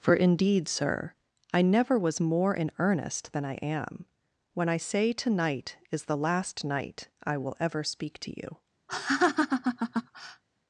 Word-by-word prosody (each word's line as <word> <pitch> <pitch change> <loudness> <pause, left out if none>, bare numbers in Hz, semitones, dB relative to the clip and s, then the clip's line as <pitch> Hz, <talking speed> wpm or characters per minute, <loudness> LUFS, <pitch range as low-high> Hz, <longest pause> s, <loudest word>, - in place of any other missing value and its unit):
For 175 - +7
indeed, 180 0 +4
sir, - - -1 0.4
I 175 - +6
never 240 +8 +5
was 165 -5 0
more 175 +4 +2
in 160 -4 -2
earnest 180 -2 0
than 145 -2 -2
I 135 - -5
am, 155 +5 -5 0.5
when 175 -1 0
I 165 0 +2
say 210 +7 +1
to 250 - -2
night 165 - -1
is 155 -2 -4
the 150 - -1
last 175 +3 -1
night 140 -2 -5
I 150 0 -1
will 135 -1 -5
ever 160 -2 -1
speak 150 0 -5
to - - -8
you." - - -12
165 Hz, 150 wpm, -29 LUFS, 150-185 Hz, 0.5 s, For